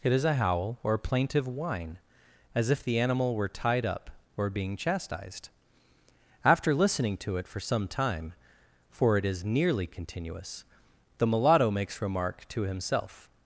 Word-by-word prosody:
It 125 - +3
is 130 +4 +3
a 155 -2 +4
howl, 105 0 0
or 110 +1 +2
plaintive 130 +5 0
whine, 95 - -5 0.6
as 115 +1 +1
if 145 -1 +2
the 120 -2 +1
animal 125 0 +2
were 105 -2 -1
tied 120 +5 0
up, - - -4 0.3
or 100 -1 0
being 100 -1 -4
chastised! 130 - -4 0.9
After 165 -2 +6
listening 140 - +2
to 95 +1 -4
it 90 - -6
for 100 - -8
some 105 0 -1
time 90 - -3 0.6
for 110 -3 +3
it 100 - 0
is 95 -2 -2
nearly 125 - +1
continuous 85 -8 -10 0.5
the 115 - +3
mulatto 120 +2 +6
makes 100 0 -3
remark 95 -3 -3
to 110 - -3
himself. 95 -2 -4
110 Hz, 155 wpm, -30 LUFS, 95-130 Hz, 0.9 s, After